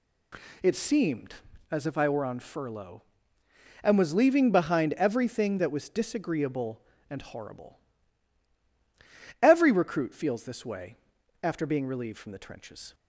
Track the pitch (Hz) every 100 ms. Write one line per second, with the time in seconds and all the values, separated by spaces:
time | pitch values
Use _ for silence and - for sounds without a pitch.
0 | _ _ _ - - - 185 - - 294
1 | 190 120 - - - - _ 156 147 151
2 | 147 143 131 123 - 156 131 107 92 92
3 | _ _ _ _ _ _ - - - 208
4 | 165 175 269 277 254 185 156 170 156 -
5 | 202 233 247 - 202 196 160 143 - -
6 | 220 233 175 160 139 127 113 110 _ _
7 | _ 139 - 123 101 95 - _ _ _
8 | _ _ _ _ _ _ _ _ _ _
9 | - - - - 277 339 330 190 160 165
10 | 117 - 156 117 - 120 127 95 90 113
11 | _ _ _ _ 170 - 147 151 131 131
12 | 117 104 110 95 - - - - - _